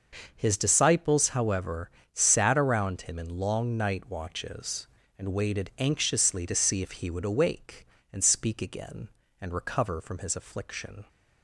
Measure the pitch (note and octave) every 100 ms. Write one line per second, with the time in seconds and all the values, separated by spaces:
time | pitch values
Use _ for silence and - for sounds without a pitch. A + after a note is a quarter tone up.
0 | _ - - - A2+ G2+ G#2+ - C#3+ E3+
1 | - D3 - B2+ A2 F#2+ F2+ E2 F2 -
2 | _ - - A2+ G#2 C#3 C#3 A2+ G2 F2+
3 | - E2 E2 F2 G2 A2 A#2+ A2+ G#2 F#2+
4 | - F2 D#2+ - - - - - - _
5 | _ - G2 F#2+ G#2 G2 F#2 - C3 D3+
6 | - - - F#2 F2 G2+ - G2 F#2 -
7 | F#2 E2+ G2+ G#2+ E3+ - - - - _
8 | _ - - - A2+ G#2 F2+ - - G#2+
9 | A#2 _ _ _ F#2 F2 - - G#2+ E2
10 | - F#2 - - - - - - G2+ G2+
11 | G#2 _ _ _